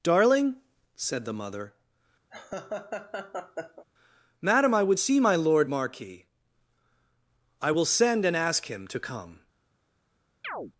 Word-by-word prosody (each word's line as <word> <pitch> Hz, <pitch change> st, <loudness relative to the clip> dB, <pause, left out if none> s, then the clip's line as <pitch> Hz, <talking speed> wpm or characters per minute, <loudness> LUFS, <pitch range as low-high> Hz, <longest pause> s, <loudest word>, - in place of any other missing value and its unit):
'Darling?' 255 Hz, +10 st, +4 dB, 0.4 s
said 125 Hz, -4 st, -5 dB
the 115 Hz, -, -7 dB
mother. 105 Hz, -1 st, -10 dB, 2.7 s
'Madam, 240 Hz, +7 st, +4 dB
I 210 Hz, -, +4 dB
would 195 Hz, -1 st, +2 dB
see 270 Hz, +8 st, +3 dB
my 215 Hz, -7 st, +4 dB
lord 155 Hz, -3 st, +3 dB
marquis.' 120 Hz, -10 st, -7 dB, 1.4 s
'I 150 Hz, -, +1 dB
will 165 Hz, +1 st, +1 dB
send 235 Hz, -2 st, +3 dB
and 175 Hz, -2 st, +1 dB
ask 165 Hz, 0 st, 0 dB
him 95 Hz, -1 st, -11 dB
to -, -, -7 dB
come.' 90 Hz, -10 st, -12 dB
165 Hz, 105 wpm, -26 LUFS, -, 2.7 s, Darling